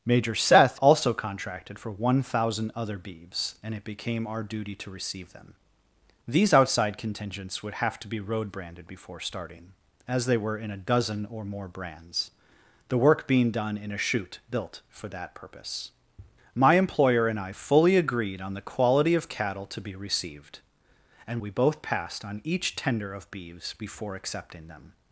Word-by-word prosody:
Major 120 -1 +3
Seth 125 +3 +8
also 140 -3 +7
contracted 100 -2 -8
for 115 - -9
one 125 +6 +2
thousand 115 -3 -1
other 110 -3 -5
beeves, 90 -2 -6
and 110 +1 -7
it 105 -1 -10
became 115 +2 -5
our 110 +1 -5
duty 105 -1 -8
to 100 - -11
receive 95 -1 -7
them. - - -21 0.7
These 165 - +4
outside 130 -6 +5
contingents 100 -4 -7
would 105 -1 -8
have - - -2
to - - -11
be 115 - -5
road 110 0 -4
branded 90 -2 -12
before 90 -2 -15
starting, 85 -1 -8 0.4
as 125 -1 0
they 125 -2 +3
were 110 0 -3
in 110 -1 -8
a 100 - -8
dozen 105 0 0
or 110 -2 -9
more 100 -1 -9
brands, 85 -2 -6 0.6
the 125 - +1
work 150 +5 +5
being 125 -3 +4
done 105 -2 -3
in 105 0 -9
a 100 - -6
chute - - -2
built - - -5
for - - -12
that - - -11
purpose. - - -9 0.6
My 135 +7 +7
employer 130 -11 +4
and 110 -1 -3
I 95 0 -8
fully 155 - +5
agreed 115 - +1
on 95 +1 -7
the 100 - -8
quality 135 +9 +3
of 165 - -1
cattle 100 -2 -4
to - - -9
be 100 -3 -10
received, 90 -7 -4 0.7
and 115 +1 -5
we 105 -2 -8
both 130 +9 +1
passed - - -4
on 105 +1 -9
each 175 +3 -1
tender 110 -8 -2
of 100 -2 -13
beeves 85 -4 -10
before 105 -2 -9
accepting 85 -3 -9
them. 80 -2 -20
105 Hz, 175 wpm, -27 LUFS, 95-120 Hz, 0.7 s, Seth